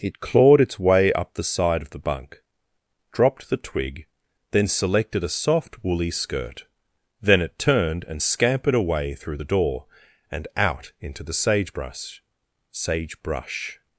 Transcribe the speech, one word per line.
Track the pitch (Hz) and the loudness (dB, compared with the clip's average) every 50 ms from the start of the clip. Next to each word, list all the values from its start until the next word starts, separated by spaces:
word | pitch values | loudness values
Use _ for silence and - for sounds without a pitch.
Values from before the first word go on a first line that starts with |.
It | - 98 - _ | -6 -6 -6 _
clawed | - - - 123 127 139 147 139 | -12 2 6 8 8 10 8 8
its | 131 - - - | 6 0 0 0
way | 90 92 92 95 98 95 - | 4 4 6 6 4 4 2
up | - 90 _ _ | 0 -4 _ _
the | - 95 | -6 -4
side | - - - 90 85 85 80 | -4 -2 0 0 0 0 -2
of | 78 - | -4 -8
the | - 71 | -14 -8
bunk, | - 76 71 67 64 - - _ _ _ _ _ _ _ _ _ _ _ _ _ _ _ | -4 -4 -4 -4 -8 -16 -20 _ _ _ _ _ _ _ _ _ _ _ _ _ _ _
dropped | - - 117 135 - - - - | 0 2 2 2 2 -2 -8 -8
the | 135 | -8
twig, | - - - - - 67 67 67 - - _ _ _ _ _ _ _ _ _ | -6 -6 -8 -6 -6 -6 -6 -8 -14 -20 _ _ _ _ _ _ _ _ _
then | - 104 104 | 0 2 2
selected | 98 - - 101 92 95 107 110 _ - 98 85 | 2 0 -2 0 0 0 0 0 _ -4 -4 -2
a | 87 - | -2 -4
soft, | - - 151 156 165 - - - - - | -2 0 2 0 0 0 -6 -20 -8 -4
woolly | 92 87 85 87 85 | -2 0 0 -2 -2
skirt. | 80 - - - 76 67 62 60 - - - _ _ _ _ _ _ _ _ _ _ _ | -4 -6 -6 -6 -6 -6 -6 -8 -12 -18 -20 _ _ _ _ _ _ _ _ _ _ _
Then | 101 101 98 90 | 4 4 4 4
it | 85 78 _ - | 4 -4 _ -2
turned | - 147 139 117 87 80 80 87 - | 0 2 2 2 2 0 -2 -6 -8
and | - 80 76 | -8 -6 -2
scampered | - - - - 120 120 135 131 - 147 123 | 0 0 2 2 2 0 0 0 0 0 2
away | 120 98 82 82 76 73 71 71 | 2 0 0 0 -2 -2 -4 -6
through | - - 82 76 | -8 -8 -8 -8
the | 69 73 | -8 -4
door | 73 98 98 87 73 65 62 - _ _ _ - _ _ _ _ _ | -2 0 0 0 0 -2 -6 -12 _ _ _ -20 _ _ _ _ _
and | - 76 76 - _ | -10 -10 -10 -8 _
out | - 104 92 69 65 - - _ _ | -2 0 0 -2 -4 -12 -20 _ _
into | - 78 67 - 76 | -12 -12 -12 -10 -10
the | 80 80 | -6 -4
sagebrush | - - 113 107 104 98 - _ 73 67 64 - - - - - - _ _ _ _ _ _ _ _ _ _ | -2 0 2 0 0 -2 -4 _ -10 -10 -10 -12 -14 -14 -14 -16 -20 _ _ _ _ _ _ _ _ _ _
sagebrush. | - - - - 82 82 82 80 - _ - 82 78 65 - - - - - - - _ _ _ _ | -10 -6 -4 -2 -2 -4 -4 -8 -12 _ -8 -6 -6 -6 -6 -8 -10 -10 -10 -12 -14 _ _ _ _